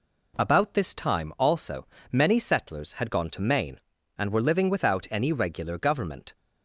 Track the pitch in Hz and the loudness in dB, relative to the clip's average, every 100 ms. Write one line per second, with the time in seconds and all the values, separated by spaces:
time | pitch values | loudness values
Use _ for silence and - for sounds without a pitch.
0 | _ _ _ - 107 156 208 - 185 - | _ _ _ -4 4 4 4 0 0 -2
1 | 156 90 80 - 135 165 - 67 - - | -2 -2 -4 0 2 2 -2 -6 -10 -20
2 | - 123 160 233 - 135 - 76 73 - | -4 2 4 4 2 0 0 -8 -8 -6
3 | 117 95 82 - 101 139 76 65 _ _ | -2 -2 -2 -2 0 0 -2 -10 _ _
4 | _ - 101 110 120 165 190 190 110 95 | _ -6 0 2 2 2 0 2 0 0
5 | - 104 135 143 92 80 82 85 143 143 | -2 -2 -2 0 -2 -4 -6 -2 -2 0
6 | 90 65 - _ _ _ | -4 -8 -14 _ _ _